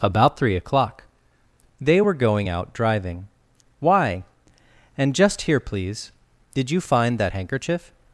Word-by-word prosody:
"About - - +4
three - - +1
o'clock. 120 +6 -1 0.8
They 160 +8 +5
were 205 -1 +4
going 105 - +1
out 90 0 -6
driving. 100 -5 -2 0.5
Why?" 90 +1 +2 0.7
"And 135 -1 0
just 200 +5 +4
here, 150 -4 +2
please, 100 -1 -8 0.4
did 135 +1 -2
you 180 +2 +1
find 120 -6 +1
that 100 -4 -1
handkerchief?" 135 - -5
115 Hz, 135 wpm, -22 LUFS, 95-140 Hz, 0.8 s, They